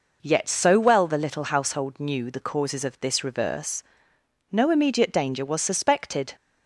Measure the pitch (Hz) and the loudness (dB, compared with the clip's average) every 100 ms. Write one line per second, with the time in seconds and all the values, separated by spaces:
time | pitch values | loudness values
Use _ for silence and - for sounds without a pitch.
0 | _ _ 143 151 - - 180 202 226 220 | _ _ 0 0 0 2 4 6 6 4
1 | 170 151 151 - 143 143 135 147 135 131 | 4 0 -2 -4 -2 0 0 -4 -6 -6
2 | 147 139 120 127 - 147 143 139 135 _ | -4 -4 -4 -8 -6 -4 -4 -4 -6 _
3 | 131 - 135 - 92 71 151 - _ _ | -4 -2 -4 -2 -2 -4 -6 -10 _ _
4 | _ _ _ _ _ 202 285 311 294 240 | _ _ _ _ _ 0 2 4 2 2
5 | 220 170 135 131 135 160 - 190 - 285 | 0 0 -2 -4 -4 -4 -2 -2 0 0
6 | - 147 135 - _ _ | -2 -6 -6 -12 _ _